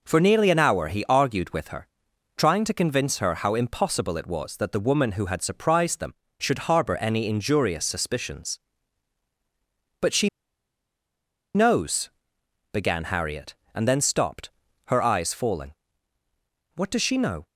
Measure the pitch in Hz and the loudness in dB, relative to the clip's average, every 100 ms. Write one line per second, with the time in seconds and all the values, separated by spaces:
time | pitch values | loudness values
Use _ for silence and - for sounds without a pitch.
0 | - 160 190 220 208 160 143 95 78 101 | 2 4 6 6 4 4 4 2 0 -4
1 | - 131 139 104 85 82 - - - _ | 2 4 4 0 -2 -6 -6 -12 -14 _
2 | _ _ _ - 156 190 220 - 170 135 | _ _ _ 2 2 4 0 0 2 2
3 | 139 - 95 82 104 113 123 - 190 - | 0 0 0 0 0 0 -2 -2 -2 0
4 | 95 82 - 82 73 - 104 107 107 147 | -2 -4 -4 -6 -6 -6 -2 0 0 2
5 | 123 95 92 92 - - - 165 170 - | 0 0 -4 -4 -6 -4 0 2 0 -4
6 | 73 - _ _ - - - 165 127 87 | -10 -12 _ _ -4 -2 2 2 2 -2
7 | 110 113 107 107 101 147 117 80 - - | 0 0 0 -2 2 2 2 -2 -4 -4
8 | - 123 - 69 - - _ _ _ _ | -4 -4 -6 -10 -10 -12 _ _ _ _
9 | _ _ _ _ _ _ _ _ _ _ | _ _ _ _ _ _ _ _ _ _
10 | 175 - 208 _ _ _ _ _ _ _ | -2 2 0 _ _ _ _ _ _ _
11 | _ _ _ _ _ 196 233 165 76 - | _ _ _ _ _ 2 4 4 0 -4
12 | - _ _ _ _ _ _ 107 95 85 | -6 _ _ _ _ _ _ -2 0 -2
13 | 82 90 78 73 - - _ - 110 135 | -2 -4 -4 -8 -14 -20 _ -4 0 2
14 | - - 95 - - _ _ _ - 123 | 0 0 -2 -4 -20 _ _ _ -2 0
15 | 117 98 85 - 120 85 69 - _ _ | 2 0 -2 -4 -2 -2 -6 -18 _ _
16 | _ _ _ _ _ _ _ - 196 233 | _ _ _ _ _ _ _ -8 -4 -2
17 | - 262 220 82 - | 0 0 -2 -4 -10